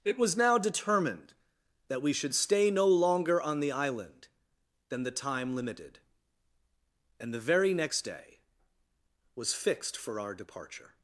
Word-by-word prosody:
It 415 -1 0
was 235 -3 +2
now 240 0 +5
determined 210 -5 -1 0.5
that 130 -1 -4
we 145 - +1
should 145 -1 -3
stay 205 +8 +4
no 195 0 +3
longer 175 -1 +4
on 150 -2 -3
the 145 0 -1
island 135 -5 -5 0.6
than 125 - -6
the 125 - -4
time 130 -1 -4
limited, 125 -3 -9 1.2
and 115 0 -9
the 115 0 -8
very 185 +3 +4
next 155 -5 -1
day - - -13 1.0
was - - -1
fixed - - -2
for 105 - -8
our 100 -1 -7
departure. - - -16
150 Hz, 145 wpm, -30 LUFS, 125-195 Hz, 1.2 s, now